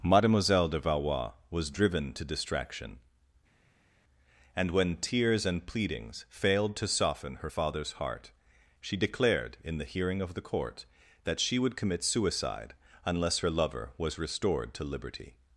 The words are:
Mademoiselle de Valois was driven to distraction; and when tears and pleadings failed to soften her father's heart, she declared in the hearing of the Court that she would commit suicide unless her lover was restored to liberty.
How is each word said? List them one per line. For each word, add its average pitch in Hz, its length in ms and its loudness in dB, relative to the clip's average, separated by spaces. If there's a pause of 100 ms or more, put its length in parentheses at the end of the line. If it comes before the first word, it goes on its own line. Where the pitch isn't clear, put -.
Mademoiselle 98 640 6
de 78 120 -2
Valois 71 540 0 (180)
was 82 180 -2
driven 82 440 2
to - 120 -10
distraction; 67 720 -6 (1600)
and 92 160 0
when 90 260 2
tears 113 500 2
and 87 180 0
pleadings 65 640 -4
failed 104 480 2
to 107 100 -4
soften 73 500 -2
her 78 120 -8
father's 76 480 -4
heart, 60 380 -8 (500)
she - 140 -6
declared 92 680 2
in 80 140 -4
the 73 60 -4
hearing 92 360 -2
of 90 140 -4
the - 80 -8
Court - 440 -6 (400)
that 82 140 -2
she 123 200 0
would 127 160 0
commit 90 280 0
suicide 60 720 0 (320)
unless 87 340 2
her 85 120 2
lover 69 480 0
was 80 180 -2
restored 80 560 -2
to 78 100 -8
liberty. - 520 -8 (200)